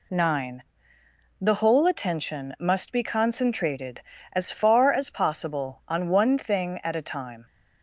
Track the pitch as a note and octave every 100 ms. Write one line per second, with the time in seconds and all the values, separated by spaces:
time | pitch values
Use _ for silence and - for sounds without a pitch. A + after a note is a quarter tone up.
0 | _ F3+ E3 D3 B2+ B2 _ _ _ _
1 | _ _ _ _ G3 G#3 A3 B3+ E4+ F4+
2 | G3 E3 - D3 C3+ - F3 F#3+ - B3
3 | A#3 A3 A3+ A3+ B3 A#3 E3 C3+ C3 A#2+
4 | - - - F#3 F3+ - G#3+ A#3 C4+ C#4
5 | C#4+ - F3 D3+ D#3+ C#3+ C3 C3 _ E3
6 | F3 F#3 A#3 C4+ - G3 F3+ F3+ E3+ D#3+
7 | D3+ D3 B2+ A#2 A#2 _ _ _